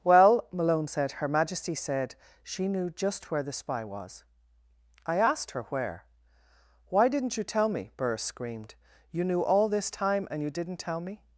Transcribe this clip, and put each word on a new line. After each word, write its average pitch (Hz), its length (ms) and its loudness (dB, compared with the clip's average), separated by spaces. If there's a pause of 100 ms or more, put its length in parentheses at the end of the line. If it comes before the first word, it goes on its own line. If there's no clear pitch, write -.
"Well," 190 480 8
Malone 165 360 2
said, 143 340 -4
"Her 147 80 -2
Majesty 160 480 -2
said 135 400 -4 (300)
she 190 240 -4
knew 185 200 -2
just - 440 -6
where 147 100 -2
the 135 80 -6
spy 123 320 -6
was. 98 400 -12 (840)
I 165 120 -2
asked 233 340 0
her 123 120 -6
where" 110 420 -4 (840)
"Why 214 220 4
didn't 254 280 -2
you 214 60 -4
tell 214 240 0
me?" 123 300 -4
Burris 120 260 -2
screamed. 113 520 -10 (360)
"You 175 140 -4
knew 180 160 0
all 202 260 4
this 208 240 -2
time 196 400 -2
and 151 100 -4
you 147 100 -4
didn't 170 260 -6
tell 165 240 -6
me?" 190 240 -12 (120)